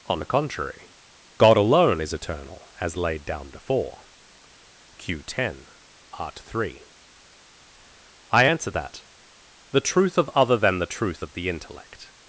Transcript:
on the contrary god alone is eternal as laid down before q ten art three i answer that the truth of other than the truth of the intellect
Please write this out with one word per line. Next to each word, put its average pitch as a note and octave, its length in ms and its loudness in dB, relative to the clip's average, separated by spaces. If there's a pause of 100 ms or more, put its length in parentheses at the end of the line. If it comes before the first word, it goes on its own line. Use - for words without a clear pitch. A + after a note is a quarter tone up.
on F2 140 -2
the E2 80 -8
contrary B2 600 -4 (500)
god A2 200 8
alone A2+ 420 4
is D#2 140 -4
eternal D2 520 -12 (140)
as F2 160 -6
laid E2 300 -4
down C#2+ 240 -8
before F#2 500 -4 (960)
q D#2+ 260 -8
ten D2+ 440 -8 (480)
art D#2 260 -10
three F2 440 -8 (1500)
i A#2+ 160 6
answer D#3 260 2
that - 360 -8 (680)
the C3+ 80 4
truth F#3 400 0
of D3 160 -2
other B2 220 4
than G2 200 2
the F2 80 0
truth F2 400 -6
of D#2+ 80 -12
the F2 160 -6
intellect - 640 -10 (180)